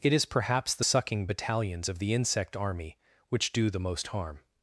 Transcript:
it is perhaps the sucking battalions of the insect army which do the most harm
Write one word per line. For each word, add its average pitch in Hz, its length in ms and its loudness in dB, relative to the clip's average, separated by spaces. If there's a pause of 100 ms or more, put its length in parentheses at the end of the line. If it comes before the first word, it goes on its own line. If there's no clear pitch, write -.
it 143 120 4
is 151 120 4
perhaps 123 480 0
the - 120 0
sucking 110 460 2
battalions 101 640 -2
of 90 120 -6
the 104 140 2
insect 117 420 0
army 90 420 -4 (320)
which - 220 0
do 110 180 4
the 95 100 -2
most 90 280 -2
harm 80 320 -6 (240)